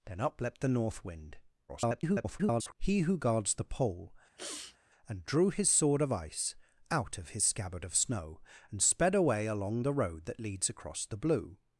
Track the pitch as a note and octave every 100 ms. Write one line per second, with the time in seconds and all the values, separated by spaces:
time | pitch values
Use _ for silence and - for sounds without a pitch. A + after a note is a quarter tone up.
0 | - F2+ C#3+ - B2 - C3+ B2 A2+ -
1 | F#2+ E2 D2+ - - _ - - A#2 A#2+
2 | D#3+ G3 G#2 - G#2+ A#2 - - - G3+
3 | D#3+ F#3 B2 A2+ G2+ - - - B2 F2
4 | F2+ - - - - - - _ _ _
5 | - G2 - C#3+ F#3+ - F#3+ - D3+ C#3+
6 | D3 G#2 D#2 - - - - _ - D#3+
7 | G2+ - E2+ A2 - - F#2 F2 F2+ -
8 | - A2 D#2 D#2+ - - - G#2 - -
9 | E3+ G3+ D#3+ G#2+ A2 G#2 G2 A#2 C3 C#3+
10 | G2 E2 E2 - A2 F#2+ - - D#2 -
11 | - G#2 D#3+ C#3 E2 F#2+ _